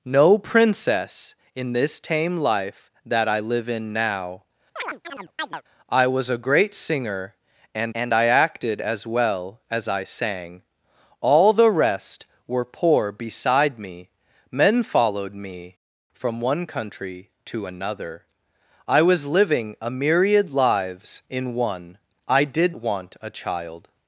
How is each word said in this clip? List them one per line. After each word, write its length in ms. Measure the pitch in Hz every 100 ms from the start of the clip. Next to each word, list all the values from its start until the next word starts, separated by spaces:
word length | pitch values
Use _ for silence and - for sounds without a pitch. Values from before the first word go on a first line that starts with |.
"No 340 | 127 135 160 208
princess 960 | - 226 226 - - 101 98 - - - _
in 200 | 131 127
this 260 | 120 147 -
tame 380 | - 160 170 175
life 540 | 135 104 98 - _ _
that 220 | 113 117 110
I 120 | 107
live 300 | 110 120 117
in 240 | 113 110
now. 520 | 107 113 98 90 95 _ _ _ - 427 247 339 269 185 - 285 165 _ _ _
I 160 | 123 127
was 240 | 131 120
a 80 | 120
great 340 | 120 147 208
singer, 600 | - - 147 117 95 98 _ _ _ _
and 200 | 110 113
and 180 | 113 120
I 120 | 113
acted 560 | 117 127 160 - 120 104
as 260 | 104 110 113
well 540 | 117 117 95 92 110 _
as 160 | 117 110
I 160 | 98
sang. 600 | 98 - 113 95 87 90 _ _ _ _ _ _
All 320 | 123 147 202
the 180 | 208 226
rest 560 | 180 120 98 - - - _ -
were 160 | 123
poor 480 | 123 - 170 143 104
beside 640 | 101 117 - 135 131 147 117
me. 300 | 98 87 90 _ _ _ _
Men 320 | 127 170 240
followed 540 | 226 143 117 101 98 101
me 420 | 98 90 87 _ _ _ _
from 280 | _ 120 117
one 260 | 120 156 175
country 640 | 139 107 - 95 92 95 _
to 240 | - 113 95
another. 560 | 90 98 101 85 82 _ _ _ _ _ _ -
I 140 | 139
was 240 | 170 175 143
living 500 | 170 196 143 107 104
a 120 | 117
myriad 580 | 127 143 170 202 208 180
lives 720 | 135 127 104 92 92 - - _
in 240 | 127 127
one. 440 | 120 117 92 87 90 _ _ -
I 180 | 135
did 320 | 147 147 175
want 420 | 143 117 101 90 -
a 80 | 110
child." 580 | - 104 87 85 85 _ _